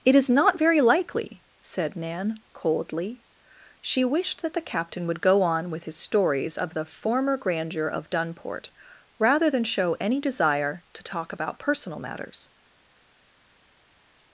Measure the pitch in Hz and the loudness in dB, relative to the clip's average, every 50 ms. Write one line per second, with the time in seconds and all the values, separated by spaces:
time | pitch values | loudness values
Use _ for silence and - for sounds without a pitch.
0 | _ 269 262 277 269 - 240 269 320 403 - - 311 330 330 311 262 226 262 359 | _ 8 6 6 6 6 4 4 4 4 2 4 2 4 4 6 6 6 4 4
1 | 359 - - - - - - - _ _ _ _ - - - 190 165 151 - 175 | 2 -2 -4 -4 -4 -4 -12 -20 _ _ _ _ -14 -8 -4 -4 -4 -4 -4 -6
2 | 160 165 165 175 196 214 220 220 _ _ _ - - 165 156 165 165 - - 160 | -8 -6 -6 -4 -4 -4 -4 -6 _ _ _ -4 0 0 0 0 -2 -4 -6 -6
3 | 180 214 247 - _ _ _ _ _ _ - - - - - _ - - - 262 | -6 -6 -8 -12 _ _ _ _ _ _ -20 -20 -20 -20 -20 _ -6 -2 0 2
4 | 254 247 269 339 349 - - - - 320 - 349 330 - - 175 170 - - 180 | 2 2 2 0 0 -2 -6 -4 -6 -4 -4 -4 -6 -2 -4 -4 -4 -4 -6 -6
5 | 175 165 170 - - 185 190 202 185 170 165 160 170 180 170 170 - 165 151 - | -4 -4 -4 2 4 4 6 6 4 2 2 0 -2 -4 -8 -8 -6 -6 -6 -4
6 | - - - 208 190 160 139 139 143 - - - 180 160 - 160 156 - - - | -4 0 2 2 4 4 2 0 -2 -4 -4 -4 -6 -4 -4 -6 -6 -6 -12 -6
7 | - 220 233 262 269 277 277 262 - 185 170 160 160 160 156 156 156 156 - 160 | -4 -2 0 0 0 0 -2 0 -2 -2 -2 -2 -4 -4 -4 -2 -2 -2 -2 -4
8 | 156 - 175 165 165 165 165 - - - 92 - - - _ - - - - - | -4 -2 -2 -2 -2 -4 -6 -10 -10 -10 -8 -8 -10 -14 _ -20 -20 -20 -20 -20
9 | _ _ _ _ 214 233 277 311 330 311 269 247 226 - - - 185 175 165 - | _ _ _ _ 2 4 4 4 4 2 2 2 0 0 0 0 0 0 0 0
10 | 185 208 254 285 277 285 247 - 170 156 143 147 147 147 156 175 _ _ _ - | 0 0 0 0 0 -2 0 2 2 2 2 2 0 -2 -4 -8 _ _ _ -14
11 | - - - 170 165 - - - 160 - - _ - - 285 - - 185 151 - | -12 -8 -8 -8 -8 -8 -8 -6 -6 -8 -6 _ -2 -2 -2 -2 -2 -6 -8 -8
12 | - 123 127 - - - - - - - _ _ _ _ _ _ _ _ _ _ | -8 -10 -8 -10 -10 -10 -10 -12 -12 -14 _ _ _ _ _ _ _ _ _ _
13 | _ _ _ _ _ _ _ _ _ _ _ _ _ _ _ _ _ _ _ _ | _ _ _ _ _ _ _ _ _ _ _ _ _ _ _ _ _ _ _ _
14 | _ _ _ _ _ _ | _ _ _ _ _ _